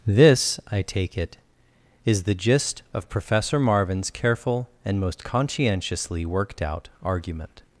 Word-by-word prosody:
This, 130 +4 +7
I 100 -2 0
take 95 -1 -4
it, 85 -3 -5 0.7
is 105 -5 +2
the 105 - +1
gist 120 +9 +2
of - - -6
Professor 110 +7 0
Marvin's 100 -6 +2
careful 120 +1 -1
and 100 0 -2
most 90 -3 -4
conscientiously 100 - -1
worked 95 +4 -3
out 80 +1 -6 0.2
argument. 85 -3 -6
100 Hz, 130 wpm, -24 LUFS, 90-120 Hz, 0.7 s, This